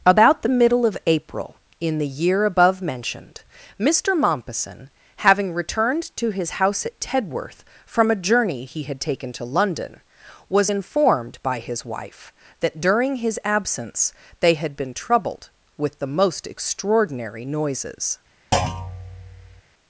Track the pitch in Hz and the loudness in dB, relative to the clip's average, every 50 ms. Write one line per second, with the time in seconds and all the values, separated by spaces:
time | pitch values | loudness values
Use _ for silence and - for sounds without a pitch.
0 | _ 180 185 208 214 262 311 - - - 262 247 240 233 240 247 240 220 185 - | _ 6 6 8 8 6 6 4 0 0 4 4 6 6 6 4 2 0 0 0
1 | _ 165 165 151 _ - - 113 - - - _ _ _ _ _ 170 160 156 151 | _ 2 2 2 _ -6 -8 -8 -8 -8 -12 _ _ _ _ _ -4 -2 0 0
2 | 151 143 135 139 165 180 185 196 214 208 175 185 175 185 190 190 185 160 131 123 | -2 -4 -2 0 0 2 2 2 2 2 6 6 6 6 6 2 -4 -6 -6 -4
3 | 117 - - - - - - - - _ - - - - - - 202 277 330 - | -8 -8 -10 -10 -14 -18 -20 -20 -20 _ -20 -20 -20 -20 -6 0 0 2 2 2
4 | - 381 381 330 247 185 156 127 - - 117 - - - 92 92 - - _ _ | 0 0 0 2 2 2 0 -2 -4 -8 -8 -8 -8 -8 -10 -16 -18 -20 _ _
5 | _ _ _ - - 190 196 196 202 185 165 170 170 - - 220 220 240 277 330 | _ _ _ 2 4 4 4 4 2 -4 -2 -4 -4 -2 -2 0 0 0 0 -2
6 | 339 - _ - 233 233 185 196 175 165 - - 190 196 202 - - - _ _ | -4 -6 _ -4 -4 -2 -2 -2 -4 -4 0 2 2 2 2 0 -6 -8 _ _
7 | - - - 262 220 170 131 107 - - - - - - - - _ - - 226 | -8 -2 -2 -2 -2 -2 -6 -6 -6 -8 -16 -20 -20 -20 -20 -20 _ -4 2 2
8 | 220 220 226 196 170 180 226 247 233 196 143 120 127 131 - 156 143 147 139 135 | 4 4 2 0 2 2 4 4 4 2 -2 -4 -8 -8 -8 -8 -6 -6 -6 -6
9 | - 160 139 - - 127 123 - 123 120 131 165 202 202 160 117 - - 110 - | -2 -4 -4 -4 -4 -10 -8 -8 -8 -2 0 2 2 2 0 -4 -6 -10 -10 -20
10 | _ _ _ _ - - - - - _ 185 202 196 202 202 202 190 - - 294 | _ _ _ _ -20 -20 -20 -20 -8 _ 0 2 2 2 -2 -2 -4 -2 0 4
11 | 302 254 160 127 117 120 - - - 131 127 120 107 - 123 - - 120 110 - | 4 4 4 2 -2 -8 -14 -6 -4 -4 -4 -4 -6 -6 -8 -8 -6 -8 -10 -10
12 | 113 - - - - - _ _ _ - - _ - 160 - 165 160 180 202 226 | -10 -14 -18 -20 -20 -20 _ _ _ -20 -8 _ -4 -4 -2 0 0 2 2 2
13 | 254 269 277 247 226 233 214 - - 208 208 214 196 - - - 117 107 - - | 2 0 -2 -2 -4 -4 -4 -4 -4 -2 -2 -2 -2 -4 -6 -6 -8 -10 -4 -4
14 | - - - - - - - _ - 170 165 147 165 151 139 - 135 131 123 - | -4 -4 -4 -12 -20 -20 -6 _ 2 2 2 2 -2 -6 -4 -6 -8 -8 -8 -12
15 | - - 240 226 170 123 78 - - - _ _ _ _ _ - 147 143 - _ | 0 2 2 2 2 -2 -8 -8 -16 -20 _ _ _ _ _ -4 -4 -4 -2 _
16 | 143 135 139 170 196 185 156 - - - - - - - - - - 196 214 226 | -6 -4 0 2 2 2 0 -4 -12 -12 -12 -10 -8 -8 -8 -6 -2 0 2 2
17 | 214 165 143 123 117 104 110 113 120 135 151 151 151 147 135 - - 71 - - | 0 0 -4 -8 -8 -10 -10 -10 -8 -6 -4 -2 -2 -2 -4 -6 -8 -10 -10 -8
18 | - - - - _ _ _ _ _ _ - - - - - - - - - - | -8 -8 -8 -10 _ _ _ _ _ _ 0 0 2 -2 -6 -8 -10 -12 -12 -14
19 | - - - - - - - - - - - - _ _ _ _ _ | -16 -16 -18 -18 -20 -20 -20 -20 -20 -20 -20 -20 _ _ _ _ _